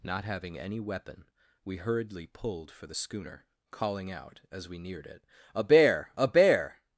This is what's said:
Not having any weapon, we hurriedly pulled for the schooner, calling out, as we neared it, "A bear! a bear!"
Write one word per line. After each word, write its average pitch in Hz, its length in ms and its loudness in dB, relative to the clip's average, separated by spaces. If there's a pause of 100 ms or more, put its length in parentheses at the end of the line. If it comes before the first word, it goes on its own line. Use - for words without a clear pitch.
Not 95 220 -4
having 90 320 -8
any 98 220 -8
weapon, 101 500 -10 (340)
we 95 140 -6
hurriedly 104 500 -4
pulled 85 440 -8
for - 160 -18
the 80 80 -14
schooner, 80 520 -10 (260)
calling 98 400 -4
out, - 300 -14 (100)
as 90 180 -12
we 87 100 -12
neared 85 260 -12
it, - 200 -18 (280)
"A 110 100 -4
bear! 113 540 6
a 135 100 2
bear!" 135 540 4 (160)